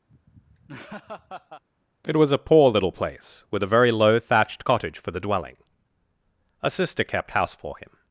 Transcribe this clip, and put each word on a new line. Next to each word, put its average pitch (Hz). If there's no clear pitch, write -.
It 156
was 151
a 139
poor 151
little 95
place, -
with 101
a 98
very 120
low 110
thatched -
cottage 104
for -
the 90
dwelling. 90
A 143
sister 165
kept -
house 95
for -
him. -